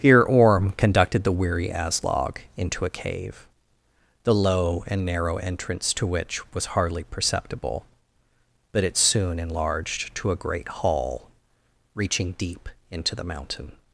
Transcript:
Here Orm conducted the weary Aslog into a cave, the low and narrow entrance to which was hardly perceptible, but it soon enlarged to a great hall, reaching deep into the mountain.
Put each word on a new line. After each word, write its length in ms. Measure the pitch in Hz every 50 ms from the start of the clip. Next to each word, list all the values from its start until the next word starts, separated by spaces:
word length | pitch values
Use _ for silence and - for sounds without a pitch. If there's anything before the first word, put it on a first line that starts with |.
Here 220 | - 139 131 120 -
Orm 480 | - 131 123 117 110 101 92 95 98 -
conducted 460 | - - 104 92 95 92 - - 113 101
the 80 | 98
weary 380 | 90 90 92 87 87 85 87 98
Aslog 720 | 90 85 82 82 85 - - 85 80 69 67 - - - - - _
into 280 | - 90 87 - - 92
a 40 | 85
cave, 560 | - - - 92 87 87 92 101 - - - _ _ _ _ _ _ _ _ _ _ _ _ _ _ _ _
the 100 | 120 110
low 500 | 104 98 95 92 92 90 85 85 87 -
and 180 | - 104 95 92
narrow 320 | 90 87 85 85 85 85
entrance 560 | 101 98 95 85 - - - 90 82 - - -
to 140 | - 117
which 340 | 92 87 85 - - - - - - -
was 180 | 92 - - -
hardly 300 | 101 90 85 85 85 76
perceptible, 800 | - - - - - - 87 - - - - - 60 57 - - _ _ _ _ _ _ _ _ _ _ _ _ _ _ _ _ _
but 120 | - 110 95
it 140 | 87 -
soon 420 | - - - - 113 95 90 85 82
enlarged 760 | 82 82 82 80 78 78 78 80 87 - - - - - -
to 160 | - - 101
a 40 | 87
great 320 | - - - - 85 -
hall, 600 | - - - - 92 80 69 64 65 64 - - - _ _ _ _ _ _ _ _ _ _ _ _ _
reaching 380 | 107 101 95 - - - 104
deep 360 | 92 - 98 87 85 - _ - - _ _ _
into 260 | 90 85 85 - -
the 120 | - 87
mountain. 480 | 85 76 71 69 - - - - 69 - - _ _